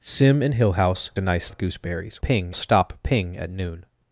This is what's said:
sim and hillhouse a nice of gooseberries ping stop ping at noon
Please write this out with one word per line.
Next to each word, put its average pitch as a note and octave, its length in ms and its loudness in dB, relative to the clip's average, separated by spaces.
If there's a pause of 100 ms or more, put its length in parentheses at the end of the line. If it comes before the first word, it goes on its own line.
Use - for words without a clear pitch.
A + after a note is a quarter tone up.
sim C#3 400 4
and B2+ 140 0
hillhouse F#2+ 640 2
a - 20 -2
nice F2+ 300 -2
of - 100 -16
gooseberries F2+ 640 -6
ping F2+ 340 -2
stop - 500 2
ping F#2 340 0
at E2+ 140 -8
noon F2 340 -6 (260)